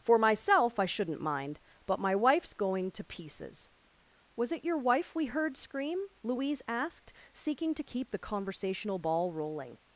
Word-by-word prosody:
"For 235 0 +7
myself 230 - +5
I 195 - +3
shouldn't 180 -6 -2
mind, 145 -1 -3 0.3
but 190 -1 0
my 195 0 +2
wife's 260 - +5
going 190 -2 -1
to 205 - -7
pieces." 160 -7 -5 0.7
"Was 235 +4 0
it 330 -1 -4
your 335 -1 +1
wife 260 +4 +2
we 320 -3 -1
heard 315 +2 -1
scream?" 305 +9 0 0.2
Louise 260 +4 -1
asked, 235 +8 -3 0.2
seeking 310 +1 +1
to 300 - -4
keep 260 -1 -6
the 205 - -4
conversational 195 -1 -3
ball 170 +1 0
rolling. 150 -5 -7
220 Hz, 165 wpm, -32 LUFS, 190-285 Hz, 0.7 s, For